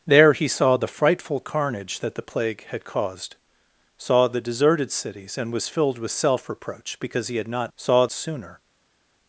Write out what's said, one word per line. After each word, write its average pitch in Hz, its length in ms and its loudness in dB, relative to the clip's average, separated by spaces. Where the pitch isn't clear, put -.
There 151 260 8
he 147 140 -2
saw 131 300 2
the 123 100 -2
frightful 156 520 0
carnage 127 600 -6
that 117 160 -6
the 110 80 -8
Plague 113 440 -6
had - 180 -10
caused, 95 500 -6
saw 123 300 4
the 120 140 -2
deserted 135 500 0
cities 98 460 -10
and 117 160 -6
was 117 160 -4
filled 135 300 -2
with 113 120 -6
self - 380 -2
reproach - 500 -12
because 127 280 -6
he 120 80 -8
had 107 120 -4
not 120 280 -6
saw 123 340 4
sooner. 110 500 -10